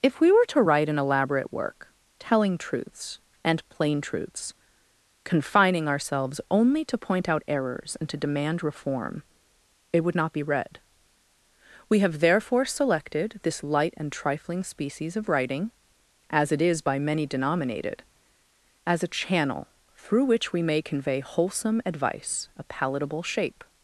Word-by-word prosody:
If 265 0 +3
we 335 +3 +8
were 460 +4 +9
to 295 - +4
write 150 -6 +5
an 150 -1 0
elaborate 140 0 +1
work, - - -7 0.3
telling 210 -5 +3
truths, - - -7 0.2
and 165 0 +1
plain 150 -3 0
truths, - - -6 0.7
confining 175 0 +4
ourselves 140 -1 -2
only 250 - +4
to 245 - -2
point 185 -5 -2
out 155 -2 +2
errors 140 +2 -4
and 160 - -5
to 150 - -6
demand 150 +3 -2
reform, 140 -4 -4 0.7
it 170 -1 +4
would 175 +2 -1
not 160 -2 +1
be 150 - -3
read; 145 -1 -2 1.1
we 215 -1 +6
have 175 -7 +2
therefore 210 +9 +5
selected 215 - -1
this 165 -1 -2
light 150 +3 +1
and 150 -2 -6
trifling 155 +7 -4
species 155 +3 -7
of 215 -1 -6
writing, 140 - 0 0.6
as 150 -1 +3
it 155 0 +1
is 170 -1 +3
by 140 -2 0
many 150 +1 0
denominated, 135 +1 -2 0.8
as 175 0 +1
a 175 - -4
channel 155 -9 0 0.3
through 235 +6 +2
which 230 -7 +2
we 175 - +1
may 155 -2 +2
convey 140 -3 -3
wholesome 195 - 0
advice 160 -6 -3
a - - -13
palatable 140 +4 -3
shape. - - -3
160 Hz, 150 wpm, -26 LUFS, 145-185 Hz, 1.1 s, were